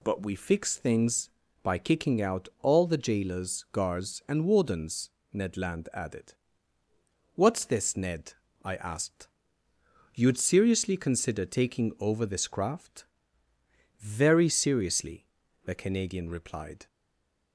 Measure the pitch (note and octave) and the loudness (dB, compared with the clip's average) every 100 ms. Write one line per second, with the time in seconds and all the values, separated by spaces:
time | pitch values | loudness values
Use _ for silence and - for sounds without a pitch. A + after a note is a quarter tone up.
0 | - - G#2 G2 - G3+ - - B2+ A2+ | -2 -2 -4 -6 0 0 0 -2 2 4
1 | A#2 - - _ _ _ - F2+ - D#3+ | 2 0 -6 _ _ _ -2 -2 0 0
2 | - A#2 G2 F#2 - _ C3+ D#3 F3 D#3 | 2 0 0 -2 -8 _ 4 4 4 0
3 | B2 G#2 F#2+ F2+ F#2 - - G#2+ F#2+ F2+ | 0 -2 -2 -4 -6 -8 -6 -2 0 -2
4 | F#2 - - D3+ E3 G#3+ C3+ E2+ D#2 - | -6 -12 -4 -2 4 2 2 -2 -4 -8
5 | - _ _ G#2 F#2+ - F2+ E2 D#2 - | -10 _ _ -6 -6 -4 -6 -6 -10 -10
6 | D#2+ - - _ _ _ _ _ _ _ | -10 -12 -18 _ _ _ _ _ _ _
7 | _ _ _ - G#3 A#3 - A2+ - - | _ _ _ 4 4 4 -2 -2 -2 -2
8 | F#2 E2 - - _ _ F#2+ F#2 F2+ D#2+ | -4 -4 -10 -20 _ _ -8 -6 -6 -8
9 | - _ - _ _ _ _ _ _ _ | -10 _ -20 _ _ _ _ _ _ _
10 | _ - B2 B2+ - F3+ A#3 A3 - F#3 | _ 2 2 4 4 6 6 2 0 -2
11 | - A#2+ - G#2 F#2 - B2 - A2+ - | 0 0 0 -2 -2 0 0 0 -2 0
12 | G2+ A2 A2 F#2+ - - G2+ D#3+ - - | -2 0 -2 -4 -4 -4 -4 -4 -14 -20
13 | - _ _ _ _ _ _ _ _ _ | -20 _ _ _ _ _ _ _ _ _
14 | G#2 G#2 D3 E3 E3+ - C#3+ C3 F2 - | -10 4 6 8 6 4 2 2 2 -2
15 | - D#2+ _ _ _ _ - F#2+ G2 F#2+ | -4 -14 _ _ _ _ -10 -6 -2 -2
16 | F#2 F#2 E2+ E2+ - D#2 D#2 D#2 - _ | -2 -6 -6 -8 -10 -12 -12 -16 -20 _
17 | _ _ _ _ _ | _ _ _ _ _